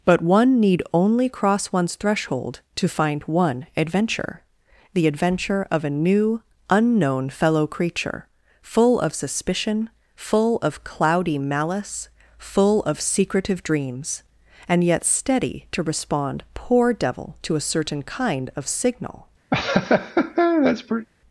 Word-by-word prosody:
But 175 -3 +6
one 220 +9 +5
need 195 -5 +4
only 220 +9 +3
cross 200 -4 0
one's 180 -2 0
threshold 130 - -3
to 185 - +1
find 150 -2 -1
one 155 -4 0
adventure 185 +8 -1 0.5
the 175 -4 +3
adventure 180 +6 0
of 160 -2 0
a - - -2
new, 205 +10 +2 0.3
unknown 180 - +3
fellow 155 +1 +2
creature, 170 +3 -4 0.3
full 235 0 +3
of 160 -1 -2
suspicion, 215 - -2 0.3
full 225 +1 +1
of 150 -7 -4
cloudy 165 0 +1
malice, 150 +8 -4 0.3
full 205 +1 +2
of 150 0 -2
secretive 195 -1 0
dreams, 140 -2 -3 0.5
and 175 -1 +3
yet 170 -2 +2
steady 265 -2 +1
to - - -2
respond 150 -3 -3
poor 245 -1 +3
devil 175 - -5
to 165 - -2
a 150 - -1
certain 150 -1 -2
kind 135 - -4
of 145 -2 -8
signal! 250 0 -3
175 Hz, 120 wpm, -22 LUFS, 150-210 Hz, 0.5 s, But